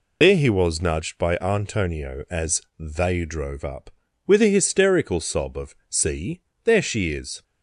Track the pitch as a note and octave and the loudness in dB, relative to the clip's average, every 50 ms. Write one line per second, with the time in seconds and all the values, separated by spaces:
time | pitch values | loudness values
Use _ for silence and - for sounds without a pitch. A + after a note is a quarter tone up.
0 | _ _ _ _ D3+ F#3 G3+ E3+ C#3+ B2+ G2+ F#2 F2+ E2+ D#2+ E2 F2+ E2+ D#2+ D#2+ | _ _ _ _ 6 6 6 6 4 2 4 4 2 2 0 0 0 0 0 0
1 | D#2 - - _ F#2 E2+ F2 - - F#2 G2+ G#2 G#2 - - A2 G2 F2 E2 D#2 | -4 -8 -4 _ 0 0 0 0 -2 -2 -2 -2 -4 -4 -2 -2 -2 -2 -2 -6
2 | C#2+ C2+ C2 C2+ - _ F2+ E2 D#2+ D2+ - - _ _ _ - D#2+ D#2 D2 D#2 | -8 -8 -10 -12 -10 _ -6 -4 -4 -2 -4 -6 _ _ _ -14 -12 -10 -4 -2
3 | F2+ F2+ F2+ F2 E2+ D2+ D#2+ D#2 C#2 C#2 C#2+ C#2 - D2 C2+ C#2 _ - _ _ | -2 0 0 -2 -4 -4 -6 -8 -8 -8 -8 -8 -10 -10 -10 -12 _ -20 _ _
4 | _ _ _ _ _ - G3 G#3+ A#3 G#3 G3 G3+ - - - F#3+ F#3+ G3 F#3+ E3 | _ _ _ _ _ 4 6 6 6 4 4 2 0 2 2 2 2 4 4 2
5 | - - F#2 E2 - - - E2 C#2 C2 C2 C#2 C#2 - - _ _ _ - - | 0 0 -2 -2 -2 -4 -4 -4 -4 -4 -8 -10 -12 -12 -16 _ _ _ -4 -2
6 | - - C#2+ C#2+ E2+ B2 E3+ _ _ _ _ _ _ A3+ A3+ G3+ - - - A2 | -2 -2 -4 -4 -8 -8 -10 _ _ _ _ _ _ 2 2 2 2 0 -2 -2
7 | F#2 D#2+ D2 C2+ B1+ - - - _ _ _ _ | -2 -2 -2 -6 -8 -12 -14 -16 _ _ _ _